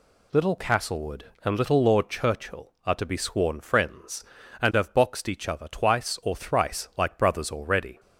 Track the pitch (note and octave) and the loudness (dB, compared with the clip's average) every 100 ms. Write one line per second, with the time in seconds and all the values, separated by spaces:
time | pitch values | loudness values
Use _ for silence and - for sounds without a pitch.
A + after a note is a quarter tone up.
0 | _ _ _ D3 F3+ F3 - A2 - E2+ | _ _ _ 0 2 -4 0 0 0 -6
1 | D2+ C#2+ - _ G#2 G2+ B2+ C#3+ A#2 G#2+ | -6 -10 -16 _ -2 -2 2 4 6 4
2 | - - B2 G#2 - - D2 _ - F2+ | 2 -2 -2 -2 -8 -14 -16 _ -4 -2
3 | F2 F#2 - G#2 E2+ D2+ - A#2 D#2+ - | -2 -4 -2 0 0 -2 0 0 0 -6
4 | - - - - - - A2+ A2 F#2+ B2+ | -14 -14 -14 -20 -20 -2 2 2 2 2
5 | B2 - - F#2 - D#2+ D#2 - G#2+ A#2 | 2 0 -8 -6 -6 -8 -10 0 2 2
6 | - - G2+ F2+ - C3 D#2+ - - - | -2 -6 -4 -6 -2 0 0 -4 -8 -2
7 | F2 - G2 E2+ D2+ D2 D2 G2 C2+ - | -2 2 2 2 -8 -8 -2 -2 -2 -18
8 | _ | _